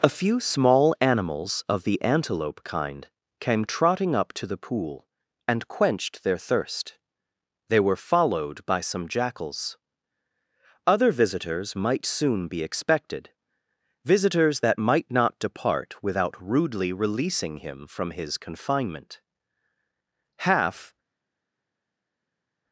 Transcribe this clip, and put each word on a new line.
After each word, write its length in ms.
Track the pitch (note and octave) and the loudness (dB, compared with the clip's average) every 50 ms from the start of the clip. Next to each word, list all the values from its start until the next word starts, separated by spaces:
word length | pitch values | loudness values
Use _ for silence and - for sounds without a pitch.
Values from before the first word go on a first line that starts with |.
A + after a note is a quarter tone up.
| - | 4
A 60 | C#3+ | 2
few 300 | - - F#3 G3+ A#3 B3 | 2 0 0 0 0 0
small 560 | - - - C#3+ C3 B2+ B2+ C3 D3 D#3+ D#3+ _ | -2 -2 0 4 6 6 6 8 6 4 4 _
animals 640 | B2+ C3 B2 A2 F#2 E2 D2 D2+ E2 G2+ - - - - | 4 4 4 2 0 -2 -4 -6 -6 -6 -6 -6 -2 -2
of 140 | G#2 F#2+ - | -2 0 0
the 180 | A2 G2+ - | 0 0 0
antelope 600 | - A2 C3+ E3 D#3 - G#2 E2 D#2 D2 D2 - _ | 2 2 2 0 0 -2 -4 -2 -2 -4 -6 -10 _
kind 440 | - - E2 D2 C#2+ C#2+ C#2 C2+ _ _ _ _ _ _ _ | -6 -4 -4 -4 -4 -8 -12 -16 _ _ _ _ _ _ _
came 260 | - C3 A#2 A2 A2 | -2 0 0 0 0
trotting 500 | - - - D#3+ E3+ F#3 F#3 G3 F3+ D3 | -2 0 2 2 2 2 2 0 0 0
up 180 | G#2 F#2 _ - | 0 0 _ -4
to 140 | - - | -10 -8
the 100 | F#2 G2 | -8 -8
pool, 480 | - - - B2+ A2 E2+ D2+ C#2+ - _ _ _ _ _ _ _ _ _ | -10 -6 -6 -4 -4 -4 -6 -8 -10 _ _ _ _ _ _ _ _ _
and 200 | - A#2 - - | -2 -2 -2 -4
quenched 560 | _ - - G#3 F3 A2 F#2 - - - - - | _ -2 0 2 2 2 -2 -6 -10 -10 -4 -2
their 160 | G2 F#2 F2 | -2 -2 -2
thirst. 580 | - - B2+ G#2+ - - - - - - - _ _ _ _ _ _ _ _ _ _ _ _ _ _ _ | 0 0 0 0 0 -4 -8 -10 -10 -12 -14 _ _ _ _ _ _ _ _ _ _ _ _ _ _ _
They 100 | A2+ A2 | 2 4
were 220 | G2 G2 F#2+ - | 4 4 2 0
followed 640 | - - F3 F3 E3+ C3 F#2+ D#2+ D2+ D2 D2 - _ | 0 2 2 4 4 2 2 -2 -2 -4 -8 -10 _
by 160 | - F#2+ F#2 | -2 -2 -2
some 260 | F#2 - - F#2 E2+ | -2 -4 -6 -6 -6
jackals. 680 | E2 - A#2 B2 B2 - - E2+ D2+ C#2 - - - - _ _ _ _ _ _ _ _ _ _ _ _ _ _ _ _ _ _ _ _ _ _ | -4 -2 -2 -2 -2 -4 -6 -8 -8 -8 -8 -10 -10 -10 _ _ _ _ _ _ _ _ _ _ _ _ _ _ _ _ _ _ _ _ _ _
Other 240 | - G3 G#3 B3+ A#3+ | 2 4 6 4 4
visitors 640 | D#3 A#2+ A#2 F#2+ F#2+ F2 - E2 D#2+ F2 G2 G2+ - | 6 4 4 4 2 -6 -4 -4 -4 -4 -4 -6 -6
might 320 | G2 G2 A#2 B2+ - - | -2 0 0 0 0 -2
soon 400 | - - - D3+ C#3 A#2 F#2+ F2+ | -6 -2 0 0 2 2 0 -2
be 160 | E2 F#2 E2 D#2 | -4 -4 -4 -4
expected, 640 | D#2 - - - - D#3+ D3+ _ _ - C#2 - - _ _ _ _ _ _ _ _ _ _ _ _ _ _ _ | -4 -6 -6 0 0 0 0 _ _ -12 -12 -12 -16 _ _ _ _ _ _ _ _ _ _ _ _ _ _ _
visitors 580 | C3 F#3 G#3 F#3 G3 E3+ E3+ D#3+ D#3 D3 - | 2 2 4 4 2 4 4 4 2 2 2
that 200 | - A2+ - | 2 0 2
might 300 | - G#2+ A2+ C3+ E3 - _ | 2 2 2 2 2 0 _
not 300 | A#2+ B2+ A#2 - _ _ | 2 2 2 2 _ _
depart 640 | - G2+ _ - - A#2 D#2+ C#2 C2 _ - - - | -6 -6 _ -2 0 0 0 0 -2 _ -14 -6 -4
without 320 | G2+ F2 G2 F2+ F2 - - | -2 0 0 -2 -2 -4 -8
rudely 540 | F#2 F#2 A#2 C#3+ E3+ D#3 A2+ G2 F#2 F2+ | -6 0 0 0 0 0 -2 -2 -2 -2
releasing 680 | F#2 F#2 G#2+ G#2+ G#2 A2+ D3+ F#3 F3 - - D#2+ D2+ | 0 -2 -2 -2 -2 -2 -4 -4 -4 -4 -6 -6 -8
him 300 | D2+ - D#2 C#2 C2+ D2 - | -8 -10 -12 -12 -12 -16 -14
from 220 | - - F#2 F2 | -6 -6 -6 -6
his 260 | D#2+ E2+ E2 D2 - | -4 -8 -8 -8 -8
confinement. 840 | - - - E2 - - - C#3 C#3 B2+ G2 D#2+ D2 - _ - - _ _ _ _ _ _ _ _ _ _ _ _ _ _ _ _ _ _ _ _ _ _ _ - | -10 -10 -12 -14 -10 -4 -2 -2 -2 -2 -4 -8 -10 -14 _ -20 -20 _ _ _ _ _ _ _ _ _ _ _ _ _ _ _ _ _ _ _ _ _ _ _ -4
Half 560 | - F3+ F#3+ D3 F#2 E2+ - - - - _ _ _ _ _ _ _ _ _ _ _ _ _ _ _ _ _ _ _ _ _ _ _ _ _ _ _ _ _ _ _ _ _ _ _ _ | 0 2 2 2 2 0 -4 -8 -20 -20 _ _ _ _ _ _ _ _ _ _ _ _ _ _ _ _ _ _ _ _ _ _ _ _ _ _ _ _ _ _ _ _ _ _ _ _